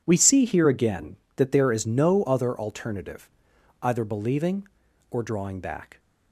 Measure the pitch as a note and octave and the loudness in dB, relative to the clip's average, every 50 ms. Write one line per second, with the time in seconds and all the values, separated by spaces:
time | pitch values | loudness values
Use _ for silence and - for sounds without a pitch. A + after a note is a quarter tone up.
0 | _ - F3 E3+ - - C#4 C#4 B3+ A3 - F3 D#3+ D3 C3+ - B2 A2 G2 E2 | _ 4 4 6 6 6 6 6 4 4 4 4 4 4 4 2 0 -2 -2 -4
1 | D2+ D2 F#2+ _ _ _ _ - C3+ B2+ - C#3 C3+ C3 A2+ A2 - A2 A2+ C3 | -10 -14 -18 _ _ _ _ 0 0 2 4 2 2 2 0 -2 -2 -2 0 2
2 | D3+ F3 F#3+ G3+ - C3 C3 B2 B2+ A#2+ - - G#2+ G#2+ - - - A#2+ G2+ F#2+ | 2 2 2 2 2 0 0 0 0 -4 -4 -6 -8 -10 -10 -10 -10 -8 -8 -8
3 | E2 D2+ D2+ - - _ _ _ _ _ _ _ _ _ _ _ - B2 B2 A#2 | -10 -12 -16 -16 -18 _ _ _ _ _ _ _ _ _ _ _ -4 -2 -2 -2
4 | A2 G2+ A2 G#2 G#2 A#2+ C3+ D3 D#3 F3 F#3+ G3 G3 _ _ _ _ _ _ _ | -4 -4 -6 -4 -2 -2 -2 -2 -2 -2 -4 -4 -8 _ _ _ _ _ _ _
5 | _ _ - A#2+ A2 G#2 A2 G2+ G2 G2 F#2+ F#2 F2 E2+ D2+ D2 - _ - _ | _ _ -8 -6 -6 -4 -6 -6 -6 -6 -8 -8 -8 -8 -10 -10 -12 _ -20 _
6 | _ _ _ _ _ _ | _ _ _ _ _ _